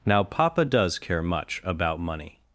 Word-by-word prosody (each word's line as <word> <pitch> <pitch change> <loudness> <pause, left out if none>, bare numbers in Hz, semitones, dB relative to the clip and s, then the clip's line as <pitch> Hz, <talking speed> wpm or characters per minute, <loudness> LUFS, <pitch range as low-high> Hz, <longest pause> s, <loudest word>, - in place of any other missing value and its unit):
Now 100 -1 +5
papa 165 - +2
does 125 - +2
care 85 -3 -3
much 85 0 -3
about 85 -3 -1
money." 80 -2 -8
85 Hz, 165 wpm, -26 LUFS, 80-105 Hz, -, Now